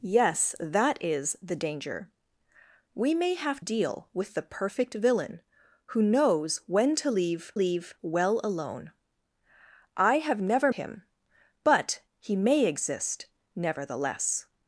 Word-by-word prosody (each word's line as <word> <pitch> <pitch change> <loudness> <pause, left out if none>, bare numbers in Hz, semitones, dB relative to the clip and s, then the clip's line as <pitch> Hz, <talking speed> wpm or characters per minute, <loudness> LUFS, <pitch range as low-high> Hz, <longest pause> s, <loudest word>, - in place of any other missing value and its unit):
"Yes, 230 +4 +4
that 210 - +2
is 150 -3 -1
the 185 -1 -4
danger. 160 +4 -6 0.9
We 270 +8 +2
may 355 +2 +1
have 290 -5 -3
deal 220 -2 -3
with 195 +2 -4
the - - -2
perfect 240 +6 -4
villain 240 +2 +1 0.5
who 225 - 0
knows 210 - +3
when 220 - +3
to 295 -2 +1
leave 170 -5 -2
leave 180 -4 -1
well 175 +6 +1
alone. 190 -7 -5 1.0
I 275 - +5
have 305 -10 -1
never 255 +8 +3
him, - - -8 0.6
but - - +4 0.2
he 205 - -3
may 250 +10 +4
exist, - - -2 0.3
nevertheless." 155 -7 -2
205 Hz, 125 wpm, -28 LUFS, 175-260 Hz, 1.0 s, I